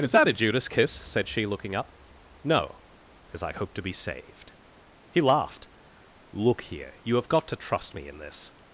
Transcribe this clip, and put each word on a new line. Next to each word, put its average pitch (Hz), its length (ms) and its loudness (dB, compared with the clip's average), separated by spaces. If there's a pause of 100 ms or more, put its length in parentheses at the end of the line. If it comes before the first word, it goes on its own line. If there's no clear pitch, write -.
Is 135 100 0
that 311 160 6
a 139 40 2
Judas 110 360 0
kiss?' - 240 2
said - 360 -4
she 110 180 -2
looking 98 300 -4
up.' - 160 -4 (520)
No. 135 360 0 (540)
As 104 80 -8
I 80 100 -6
hope - 220 -8
to 98 80 -6
be 92 100 -6
saved!' - 600 -8 (560)
He 175 100 4
laughed.' 135 480 2 (640)
Look 113 300 2
here, 69 400 -12
you 117 140 0
have 123 120 0
got 160 200 2
to 117 80 -4
trust - 380 -4
me 76 120 -10
in 71 120 -14
this. - 340 -8 (220)